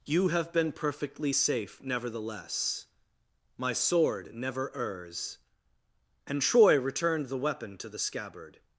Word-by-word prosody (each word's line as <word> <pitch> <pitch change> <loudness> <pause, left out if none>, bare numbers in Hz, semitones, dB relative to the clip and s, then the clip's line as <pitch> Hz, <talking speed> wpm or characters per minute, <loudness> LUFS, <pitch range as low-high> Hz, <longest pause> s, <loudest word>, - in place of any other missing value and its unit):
"You 175 +5 +3
have 170 -1 0
been 165 -2 +2
perfectly 145 -1 -3
safe, 130 -6 +1
nevertheless. 115 -7 -3 0.7
My 130 -2 -2
sword 135 - +2
never 130 +3 -5
errs." 90 -3 -5 0.9
And 140 0 -2
Troy 215 - +8
returned 150 +2 -1
the 135 - -3
weapon 130 -8 -4
to - - -9
the - - -11
scabbard. - - -5
135 Hz, 125 wpm, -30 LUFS, 115-155 Hz, 0.9 s, Troy